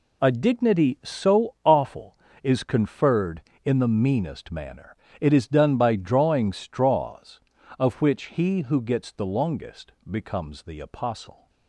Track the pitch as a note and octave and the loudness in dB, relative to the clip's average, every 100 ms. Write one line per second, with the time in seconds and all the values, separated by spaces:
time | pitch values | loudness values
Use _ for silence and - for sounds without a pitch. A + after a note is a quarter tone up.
0 | _ _ C3+ A#2+ F#3+ B3 A#3 F3+ C#3+ - | _ _ 0 2 0 2 2 4 2 0
1 | - - G3 G#3 A#3 _ D3+ D3+ C3+ - | -12 -2 2 2 0 _ 4 4 2 -10
2 | - _ _ _ C#3 B2+ - B2 G#2 - | -18 _ _ _ 0 0 0 -2 -2 2
3 | D3 A#2 F#2 E2 _ _ - C3 B2 A2 | 2 2 -2 -8 _ _ -2 2 2 2
4 | C3 C3 E2+ C#2 - D#2+ C#2 B1+ - _ | 2 0 -2 -10 -12 -10 -10 -16 -20 _
5 | _ - D3 D3 - D3 D3+ C3 A#2+ G#2+ | _ -2 2 2 2 2 2 4 2 0
6 | F2+ B2+ D#3+ D3 G#2+ - - - C3 G#2+ | 0 0 2 0 -2 -6 -14 -2 0 0
7 | A#1 - - - _ _ - - C3 - | -4 -14 -20 -20 _ _ -20 -4 -4 0
8 | D3+ C3 - - F3+ F#3+ B2 C#3+ A2+ A#2+ | -2 -2 -6 -4 -2 -2 -2 -4 -2 -4
9 | - - G2 G2+ D#3+ B2+ A#1+ - - _ | -4 -8 -4 -2 -4 -6 -10 -18 -20 _
10 | - G#2 - G2 D#2 D2+ - D#2 C#2+ - | -8 -8 -6 -8 -8 -14 -14 -14 -14 -8
11 | A#2+ A2+ - - _ _ | -8 -8 -16 -20 _ _